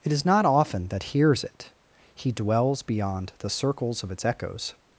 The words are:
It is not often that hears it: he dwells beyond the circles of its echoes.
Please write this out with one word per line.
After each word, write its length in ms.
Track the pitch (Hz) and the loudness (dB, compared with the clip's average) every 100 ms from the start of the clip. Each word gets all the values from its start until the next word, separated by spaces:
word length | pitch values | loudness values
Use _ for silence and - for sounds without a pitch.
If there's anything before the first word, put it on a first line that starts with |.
It 80 | 156 | 0
is 140 | 147 | 0
not 200 | 180 202 | 4 4
often 420 | 190 139 151 98 90 | 6 4 2 -2 -4
that 160 | 101 | -6
hears 400 | - 143 151 135 | -2 4 4 4
it: 280 | - _ - _ _ _ _ | 0 _ -20 _ _ _ _
he 180 | - 131 | -6 -4
dwells 500 | 113 104 113 131 139 | -2 0 2 2 -2
beyond 520 | - 107 98 95 92 - | -2 -2 -2 -4 -8 -8
the 100 | 104 | -8
circles 540 | - 139 135 120 117 | -2 -2 -2 -4 -6
of 80 | 92 | -8
its 120 | 92 | -4
echoes. 520 | 117 - 92 92 - - _ | -4 -2 -8 -8 -12 -14 _